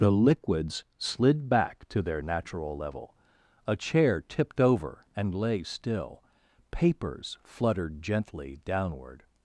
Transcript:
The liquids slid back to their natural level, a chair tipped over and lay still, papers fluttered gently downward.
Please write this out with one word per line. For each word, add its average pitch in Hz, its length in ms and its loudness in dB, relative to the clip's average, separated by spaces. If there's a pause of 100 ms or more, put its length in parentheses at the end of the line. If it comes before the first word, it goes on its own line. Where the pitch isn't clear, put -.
The 104 100 6
liquids 98 720 2 (140)
slid 139 500 2
back - 420 0
to 110 120 0
their 80 220 -2
natural 80 580 -4
level, 73 380 -10 (500)
a 110 100 0
chair 123 460 2
tipped - 400 -2
over 110 420 2 (120)
and 101 180 -2
lay 104 300 -2
still, - 580 -6 (480)
papers - 760 -2
fluttered 87 560 -2
gently 80 640 -4
downward. 71 580 -4 (200)